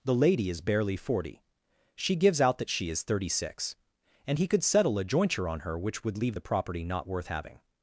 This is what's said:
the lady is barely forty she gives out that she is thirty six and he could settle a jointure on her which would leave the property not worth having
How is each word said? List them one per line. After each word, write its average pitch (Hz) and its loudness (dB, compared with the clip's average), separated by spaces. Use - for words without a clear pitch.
the 127 2
lady 131 4
is 85 -4
barely 104 0
forty 90 -4
she - 0
gives 170 4
out 127 4
that - -4
she 87 -2
is 80 -4
thirty 98 0
six - -4
and 147 0
he 180 2
could 190 2
settle 170 2
a 98 0
jointure 110 0
on 80 -4
her 82 -4
which 104 -6
would 104 -2
leave 113 -2
the 92 -8
property 87 -2
not 90 -4
worth 90 -6
having 76 -8